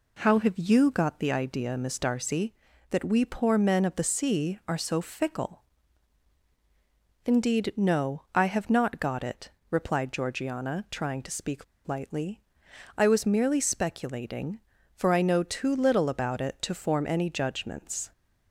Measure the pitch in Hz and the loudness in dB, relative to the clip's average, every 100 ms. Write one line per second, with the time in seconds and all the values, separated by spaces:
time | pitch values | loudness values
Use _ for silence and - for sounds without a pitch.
0 | _ - 214 220 214 185 175 233 277 226 | _ -2 2 4 2 -2 4 6 6 2
1 | 156 - 147 135 131 139 120 127 127 - | -2 -2 -2 -2 -2 -4 -4 -4 -4 -2
2 | 135 123 - 151 220 _ _ _ _ 190 | -2 -2 -2 -2 -4 _ _ _ _ 0
3 | 180 226 247 - 226 220 202 190 190 - | 2 2 0 0 2 4 4 4 2 0
4 | 160 - 285 180 151 196 - 165 - 165 | -4 -2 0 0 0 -4 -6 -6 -2 -4
5 | - - 311 - 127 - _ _ _ _ | -4 -4 -4 -2 -8 -10 _ _ _ _
6 | _ _ _ _ _ _ _ _ _ _ | _ _ _ _ _ _ _ _ _ _
7 | _ _ - 240 233 226 202 - 190 160 | _ _ 0 2 4 0 0 0 2 2
8 | 135 143 _ 185 190 208 - 233 233 - | 0 -6 _ 0 2 0 2 2 2 -2
9 | 143 127 123 - - _ _ 165 - 143 | -4 -4 -6 -10 -16 _ _ -4 0 -2
10 | 131 135 127 127 131 123 131 165 208 - | -2 -4 -4 -4 -6 -6 -6 -6 -8 -6
11 | 147 135 - - - 139 - _ - 135 | -6 -6 -8 -8 -6 -8 -12 _ -8 -8
12 | 135 151 165 220 _ _ _ - - - | -6 -6 -6 -8 _ _ _ -20 -18 2
13 | 208 220 208 208 254 294 - - 170 - | 4 4 2 2 2 0 -2 -2 -4 -4
14 | 131 127 123 120 135 220 _ _ _ _ | -8 -8 -8 -8 -8 -8 _ _ _ _
15 | 185 175 180 175 175 - 269 269 262 233 | 2 4 4 2 0 -2 -2 2 4 4
16 | 147 135 127 127 135 - - 180 - 151 | 2 0 -2 -2 -6 -6 -8 -4 0 0
17 | 147 165 175 - 131 - 113 - - - | 0 -2 -2 -2 -4 -4 -10 -12 -10 -10
18 | - _ _ _ _ | -10 _ _ _ _